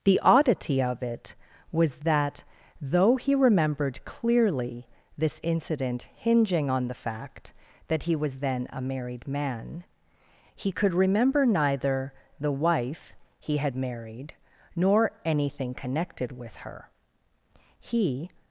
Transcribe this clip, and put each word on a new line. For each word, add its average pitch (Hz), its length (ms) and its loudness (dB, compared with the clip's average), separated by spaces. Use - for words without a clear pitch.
The 196 200 6
oddity 190 580 4
of 123 220 -2
it 120 320 -8
was 156 260 2
that, 147 460 0
though 180 360 2
he 277 180 0
remembered 156 680 2
clearly 151 840 0
this 147 260 -2
incident 151 720 -2
hinging 185 540 2
on 127 180 0
the 120 80 -6
fact - 580 -10
that 156 160 -2
he 165 120 0
was 147 200 -2
then 131 360 -2
a 131 100 -8
married 127 460 -6
man, 135 560 -6
he - 160 -4
could 185 240 0
remember 220 500 4
neither 139 680 0
the 147 120 0
wife 143 640 -2
he 147 180 -2
had 139 180 -2
married 123 580 -8
nor 202 360 4
anything 143 500 0
connected 131 640 -4
with 120 200 -14
her. 107 320 -14
He 175 520 -2